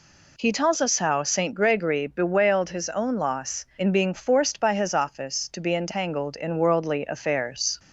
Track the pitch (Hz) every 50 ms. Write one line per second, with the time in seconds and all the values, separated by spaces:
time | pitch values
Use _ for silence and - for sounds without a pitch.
0 | _ - - _ - - _ - - 226 220 - 285 330 330 - 285 - - -
1 | 180 156 143 143 147 - - - 180 165 - 180 202 226 226 208 175 165 151 143
2 | 143 143 - - 180 175 185 196 202 202 196 190 180 180 180 180 170 - - 202
3 | 226 254 254 202 156 135 131 135 135 - - - - _ _ - 185 196 185 196
4 | 190 185 180 - - - 254 269 294 - - - 233 220 208 196 202 180 180 156
5 | 143 143 _ - 135 135 - - - - - 180 165 165 170 170 175 170 - 196
6 | 185 175 156 143 143 147 139 - - 165 170 160 165 170 170 165 160 160 151 143
7 | - - - - - 156 147 135 123 120 127 - - - - - _ -